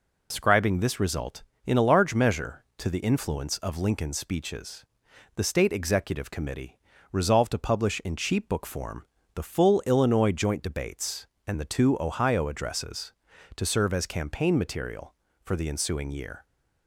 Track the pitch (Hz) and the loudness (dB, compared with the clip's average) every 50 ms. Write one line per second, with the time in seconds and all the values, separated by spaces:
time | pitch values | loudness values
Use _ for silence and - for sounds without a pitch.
0 | _ _ _ _ _ _ - - - 107 101 104 101 110 95 90 104 123 - - | _ _ _ _ _ _ -12 0 4 6 6 6 6 2 0 2 0 -2 0 0
1 | 101 87 - 71 60 - - - - _ _ _ _ - 123 123 113 117 143 185 | -2 0 0 -4 -6 -6 -10 -16 -20 _ _ _ _ 0 2 4 6 6 6 4
2 | 202 - 110 113 127 120 92 78 65 - - - _ _ _ - - 95 85 90 | 4 2 2 2 2 2 2 0 -6 -10 -12 -16 _ _ _ -6 -4 -2 -2 0
3 | - 110 131 143 - - 76 69 69 73 - - - 95 76 82 92 104 110 - | 0 0 0 0 0 -4 -4 -4 -4 -6 -8 -6 -6 -6 -4 -2 0 0 0 0
4 | 82 73 71 - - - 95 82 - - - 60 - - - - _ _ _ _ | -4 -4 -4 -6 -6 -4 -6 -6 -4 -8 -10 -10 -12 -14 -18 -18 _ _ _ _
5 | _ _ - - - _ _ - 104 - - 175 185 202 - 104 85 82 101 98 | _ _ -20 -20 -20 _ _ -4 -4 0 2 2 2 2 0 -4 0 0 0 0
6 | - - 87 69 69 - - - 78 69 67 65 65 64 _ _ _ _ _ - | 0 -2 -6 -6 -6 -8 -6 -6 -6 -6 -6 -8 -10 -14 _ _ _ _ _ -20
7 | _ _ - 95 90 92 110 113 120 - - - - - 117 107 113 104 - - | _ _ -2 -2 4 6 6 6 4 2 -2 -4 0 0 0 2 2 -2 -2 -2
8 | - 90 82 - - - 180 208 - _ 98 - - - - 76 64 55 53 62 | -6 -6 -6 -4 -2 0 0 -2 0 _ -4 -4 -4 -8 -8 -8 -8 -8 -8 -12
9 | - _ _ _ _ _ _ 87 - - - - 175 190 202 196 - - 127 135 | -14 _ _ _ _ _ _ -10 -10 -4 2 4 6 6 6 4 2 2 4 4
10 | 131 120 117 110 110 107 92 82 104 104 104 - - 90 73 - 64 53 50 _ | 6 6 6 6 4 4 2 2 0 0 0 -2 -4 -6 -6 -6 -6 -6 -8 _
11 | - - - - - _ _ _ _ - 101 78 73 - - - 127 131 139 - | -8 -8 -8 -10 -14 _ _ _ _ -6 -4 -4 -4 -4 2 2 4 4 4 2
12 | 82 82 - - 120 131 123 92 76 73 71 - 67 58 - - - 78 - - | -2 -4 -2 0 0 2 2 2 0 -2 -4 -6 -6 -6 -6 -6 -8 -8 -10 -12
13 | - - _ _ _ _ - - - - - - 95 - - 113 104 98 92 90 | -12 -14 _ _ _ _ -20 -20 -20 -18 -8 -4 -4 0 2 2 2 2 2 -2
14 | - - - 87 76 73 - - 147 175 175 131 87 - - 78 64 62 57 50 | -4 -4 -4 -6 -4 -4 -4 0 2 2 2 2 0 -2 -4 -6 -6 -6 -8 -10
15 | - - _ _ _ _ _ _ _ - 98 80 82 78 71 73 - - 85 73 | -14 -16 _ _ _ _ _ _ _ -4 -2 -2 -2 -4 -2 -4 -2 -2 -2 -2
16 | 71 69 71 71 62 50 - - _ _ _ _ _ _ _ _ _ | -2 -4 -6 -8 -8 -10 -12 -16 _ _ _ _ _ _ _ _ _